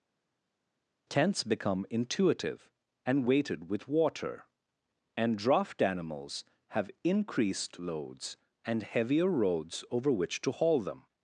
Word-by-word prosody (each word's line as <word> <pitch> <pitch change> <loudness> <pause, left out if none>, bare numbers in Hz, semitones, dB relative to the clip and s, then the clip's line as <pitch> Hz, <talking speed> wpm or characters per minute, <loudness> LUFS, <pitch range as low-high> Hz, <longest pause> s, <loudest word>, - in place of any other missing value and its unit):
Tents 160 +8 +3
become 100 -4 -1
intuitive 120 - 0 0.4
and 130 +1 +3
weighted 130 -8 +2
with 105 +4 -4
water, 155 +1 0 0.7
and 115 0 +2
draft 135 - +2
animals 80 -6 -1 0.3
have - - -2
increased 175 - 0
loads, 75 -7 -7 0.3
and 115 -1 -1
heavier 140 - +2
roads 85 - 0
over 120 +4 +1
which - - 0
to - - 0
haul 160 +2 +3
them. 95 - -8
115 Hz, 110 wpm, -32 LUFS, 95-145 Hz, 0.7 s, Tents